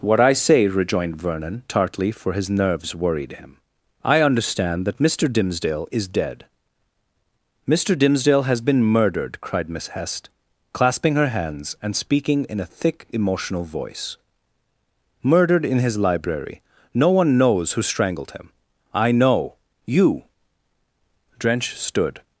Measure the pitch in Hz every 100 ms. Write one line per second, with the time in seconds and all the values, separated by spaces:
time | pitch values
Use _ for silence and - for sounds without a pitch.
0 | 101 113 135 139 - 147 101 95 92 95
1 | 87 80 87 80 78 113 - 107 92 -
2 | 95 110 95 95 92 101 95 82 - 85
3 | 87 78 67 - 67 67 _ _ _ _
4 | - 151 147 120 - - 90 87 95 -
5 | 156 - 147 113 95 85 80 78 82 117
6 | 95 95 73 62 - _ _ _ _ _
7 | _ _ _ _ _ _ - 165 - 160
8 | 139 139 139 139 131 120 117 135 110 113
9 | 104 85 65 - - 92 80 82 - -
10 | 87 - - _ _ _ _ - 127 -
11 | 160 147 143 113 80 73 73 - 107 101
12 | - 143 143 143 135 107 87 - 165 -
13 | - 117 98 95 - 90 85 78 58 -
14 | - - _ _ _ _ _ _ _ _
15 | _ _ 127 170 170 175 139 127 123 107
16 | 98 85 78 78 67 - _ _ _ 120
17 | 160 190 165 127 131 98 85 - 107 -
18 | 98 85 69 - - _ _ _ _ 98
19 | 117 120 131 104 71 _ _ _ - 143
20 | 180 71 _ _ _ _ _ _ _ _
21 | _ _ _ _ 117 120 - - - -
22 | 78 - _ _